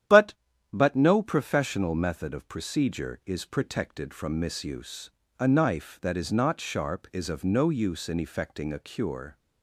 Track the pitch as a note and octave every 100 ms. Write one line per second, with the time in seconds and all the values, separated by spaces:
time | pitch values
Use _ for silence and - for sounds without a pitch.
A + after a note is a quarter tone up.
0 | _ G#3 G#3 - _ _ _ G2+ C#3 C3
1 | D3+ G#3+ G#3 D3+ - D3 C3+ G2+ F2+ E2
2 | F2+ E2+ D#2 C#2+ _ - - D#3 C3 -
3 | C2 B1 - F2+ - - C3 - E2 -
4 | C#2+ - D#2 D#2+ E2 - D#2 C2 - -
5 | - _ _ _ C3 C#3+ D#3 D#2+ - -
6 | F2+ F2+ E2 G#2+ C#3 D#3+ - F#2+ D2 F2+
7 | - F#2 E2+ D2+ F#2 A2+ D#3+ C#3 G2+ D#2+
8 | - E2+ D#2 - D#2+ - D2+ D2 - -
9 | G2 B1+ C#2+ _ _ _